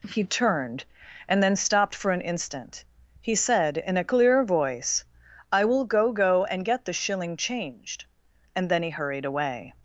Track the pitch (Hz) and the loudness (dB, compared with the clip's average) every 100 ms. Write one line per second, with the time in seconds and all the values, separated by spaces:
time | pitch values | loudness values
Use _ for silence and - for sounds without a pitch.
0 | - 220 190 - 240 160 127 127 - - | -4 -4 -2 0 2 2 -2 -8 -12 -20
1 | - - - 196 190 196 - 208 202 - | -20 -20 0 4 4 2 2 2 2 0
2 | 202 180 - 175 - 139 - - - _ | -2 0 -2 -6 -6 -10 -12 -20 -20 _
3 | - - - 220 - 226 156 151 185 185 | -20 -10 -4 -2 2 4 2 0 -2 -2
4 | 175 247 240 262 233 170 139 123 - - | 2 4 6 4 2 2 0 -2 -4 -4
5 | - - - - - 196 214 262 247 214 | -6 -20 -20 -20 -2 2 4 2 2 2
6 | 226 208 190 185 196 185 185 254 - 175 | 2 2 4 4 2 -2 -2 -2 -2 -6
7 | - 190 170 165 - 240 156 123 - - | -4 -4 -4 -6 -6 -6 -8 -12 -16 -16
8 | - _ _ _ _ 190 180 170 165 156 | -16 _ _ _ _ -6 0 0 0 -6
9 | 143 139 139 139 143 120 - - | -6 -4 -4 -2 -4 -6 -12 -20